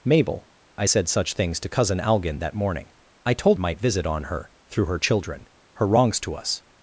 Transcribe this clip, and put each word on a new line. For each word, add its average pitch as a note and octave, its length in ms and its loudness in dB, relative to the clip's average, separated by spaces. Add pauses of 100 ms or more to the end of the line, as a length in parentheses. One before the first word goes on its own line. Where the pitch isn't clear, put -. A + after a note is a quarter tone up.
Mabel, C3+ 420 2 (300)
I G#2 80 0
said G2 260 2
such - 240 0
things F2 280 -2
to - 80 -8
cousin G2 300 0
Algin E2+ 420 0
that D#2+ 140 -6
morning! G2 360 -4 (340)
I B2 80 2
told G3 260 2
might F2 220 -2
visit F#2+ 260 0
on D#2 180 -2
her, C#2 260 -8 (180)
through G#2 180 0
her E2+ 120 -2
children, E2+ 500 -2 (260)
her A2 120 0
wrongs A2 340 4
to - 140 -6
us. - 300 -8 (180)